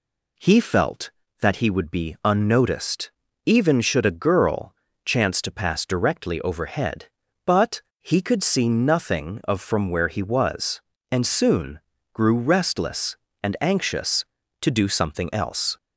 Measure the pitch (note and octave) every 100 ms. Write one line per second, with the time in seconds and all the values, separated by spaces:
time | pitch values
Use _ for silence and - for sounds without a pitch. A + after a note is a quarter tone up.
0 | _ _ _ _ - A3 - G2+ C#2+ -
1 | - _ _ _ G#2 F#2+ A#2 F#2+ D#2+ F2+
2 | D#2+ - G#2 G#2 G#2 A#2 A#2 D#2+ - -
3 | - _ _ _ - A#3 F3 C3 A2 C3
4 | G#2 E2+ D3+ F3+ F2 - - _ _ _
5 | - B2+ G2+ - - - F2+ D#2 - F#2
6 | A#2 E3 - D#2+ F2+ E2 D2 - G#2 -
7 | - _ _ _ - F#3 A#3 - _ _
8 | - F3 - A#3 - C3+ A#2 A#2 C3 E3
9 | - E2+ D2+ G2+ - G2 - A2 G2 E2+
10 | E2+ - F#2+ B2 G2 - - - _ _
11 | _ B2+ B2 - B3 B2 C#2 D2+ _ _
12 | _ - A2 A#2 A#2+ F#3 E3+ - D#2 -
13 | - - _ _ G2+ - D#3+ G3 - D#2
14 | - - - _ _ _ - A2 G2 -
15 | E2 - F2+ G#2+ F#2 - - - _